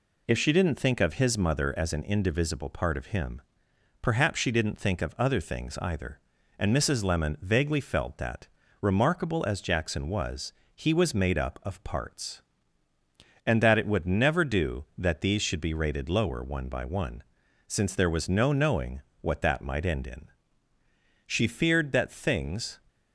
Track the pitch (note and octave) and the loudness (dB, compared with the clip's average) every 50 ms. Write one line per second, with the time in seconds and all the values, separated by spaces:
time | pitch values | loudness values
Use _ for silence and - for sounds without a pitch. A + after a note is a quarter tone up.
0 | _ _ _ _ _ - A#2 A2+ - D3+ D3 F#3 F#3+ E3+ B2+ - - C3+ B2 - | _ _ _ _ _ 0 0 2 2 4 4 6 4 4 2 2 2 0 2 4
1 | F#2+ E2 - - C3 B2 A2+ G#2+ F#2 D#2+ D#2 C#2 C#2+ C#2 - - F2+ F2 - D#2 | 2 0 2 2 0 2 2 2 2 2 2 2 0 0 0 0 -2 -2 -2 -4
2 | - - G#2 G#2 F#2+ F2+ D#2 E2+ E2+ D#2+ - C2+ - C2+ - - F#2 E2+ D2+ C#2 | -2 0 0 2 2 2 2 0 0 0 -2 -6 -6 -10 -6 -2 -2 -2 -2 -2
3 | C2+ - - G2 D2 B1+ A#1+ B1+ _ _ _ _ _ _ _ _ _ _ _ _ | -4 -4 -4 -4 -4 -4 -8 -12 _ _ _ _ _ _ _ _ _ _ _ _
4 | - B2+ A2 A2+ D3+ E3 - - - C#3+ A2 A#2 G#2+ G#2+ F#2+ - - G#2 F2+ - | -2 0 2 2 0 0 0 -2 -2 2 2 2 2 0 -4 -2 -2 -2 0 0
5 | F2 D2 - - A#2+ C3+ C3+ G2 - - - B1 B1 B1+ - - - F2+ E2+ D2+ | -2 -6 -2 -2 0 0 0 -2 -2 -4 -6 -6 -6 -8 -8 -6 -6 -6 -6 -6
6 | - B1+ - _ _ _ _ _ _ _ _ - F#2+ G2+ A#2 D3 C#3+ - D3 A#2 | -8 -12 -14 _ _ _ _ _ _ _ _ -2 2 2 4 4 2 2 0 2
7 | G2+ F#2+ F2 E2+ D#2+ D2+ D2+ - - F#2 G#2+ B2 C#3+ D3 D3+ D3 B2+ - - D#2+ | 2 2 2 2 2 0 -2 -6 -2 0 2 2 2 0 -2 -4 -4 -2 -2 -2
8 | A#1+ B1+ - - C2+ A#1+ A#1 - - _ _ _ _ _ _ _ - G#2 F#2+ G2 | -2 -4 -8 -8 -8 -8 -8 -10 -16 _ _ _ _ _ _ _ 0 2 4 4
9 | A#2 D3+ F3 - F3 E3 E3 E3 - G2+ G#2 F#2 - - F2 D#2+ D#2+ - - D2 | 4 2 2 0 -4 -4 -2 -2 -2 -2 -2 -4 -2 -2 -2 0 -2 -4 -6 -6
10 | C#2 D#2 G2 G#2 C2+ B1 C2 C2+ - - _ _ _ _ _ - - D#3 D#3+ E3 | -4 -4 -4 -4 -4 -4 -6 -8 -10 -12 _ _ _ _ _ -4 -2 0 2 2
11 | F3+ D#3+ - G#2 F#2 F2+ F2+ D2+ C2 C2 - - - G2+ F#2 - _ - - C2+ | 2 2 2 0 2 2 2 0 0 -2 -6 -8 -12 -12 -12 -10 _ -6 -6 -6
12 | A1+ - _ - - - - - _ _ _ _ _ _ _ _ _ _ _ _ | -6 -8 _ -12 -12 -12 -12 -16 _ _ _ _ _ _ _ _ _ _ _ _
13 | _ _ _ _ - _ _ _ _ B2 A2+ A2+ A#2 A2+ A2 G#2+ - G2 G#2 F#2 | _ _ _ _ -20 _ _ _ _ 2 4 6 6 6 6 6 4 2 0 0
14 | D#2+ F2+ F#2 G#2 B2+ D3 D#3+ F3+ E3+ C3+ A2 F#2+ D#2 C2 A#1+ C2 - _ _ - | 2 2 2 4 4 2 2 2 0 2 2 2 2 0 -4 -8 -12 _ _ -2
15 | E2+ F2+ D#2+ - - F#2+ G#2 G#2 - - - D#2+ D#2+ E2 D#2+ D#2 D#2+ D2+ C#2+ C#2+ | 0 0 0 2 0 0 2 2 0 -2 -4 -2 -2 -4 -2 0 -2 -2 -2 -4
16 | C2+ D#2+ F2 A2+ A2 D#2+ B1 A#1+ B1+ C2 C#2+ C2+ C2 C2 A#1+ B1 B1+ B1+ E2+ G2 | -4 0 0 0 0 0 -4 -6 -6 -6 -6 -6 -6 -6 -6 -8 -6 -4 -4 -4
17 | E2+ A#1+ A#1 B1 - _ _ _ _ _ _ _ _ _ - - G2+ F#2+ - - | -4 -4 -8 -12 -18 _ _ _ _ _ _ _ _ _ 0 0 0 0 2 2
18 | F#2 E2+ D#2+ E2 - - F2+ G#2 A#2 C#3+ D3 C3+ D3 D#3+ B2 D2+ B1 B1 B1+ C2+ | 2 4 4 0 0 2 2 2 4 2 2 2 2 2 0 0 -2 -4 -8 -12
19 | - _ _ _ - D#2+ D2 - - D#2+ C#2 - - C#2 C2+ D2 E2 F#2 D2+ C2+ | -14 _ _ _ -2 -2 -2 0 0 0 0 0 -4 -4 -4 -2 -2 -2 -2 -2
20 | C2+ - A#1+ - - - _ _ _ _ _ _ _ _ _ _ _ _ _ _ | -4 -8 -12 -14 -16 -20 _ _ _ _ _ _ _ _ _ _ _ _ _ _
21 | _ _ _ _ _ - - - A#2+ A2+ - - E3 E3 E3 E3 D#3+ C#3 C3 B2+ | _ _ _ _ _ -6 0 0 0 0 0 0 2 2 4 2 2 2 0 0
22 | F#2 - - - - E3 C3 E2+ C2+ C#2+ E2+ A2 - - - _ _ _ _ _ | 0 0 -8 -4 -2 -2 0 0 -2 -4 -6 -6 -8 -10 -12 _ _ _ _ _
23 | _ _ | _ _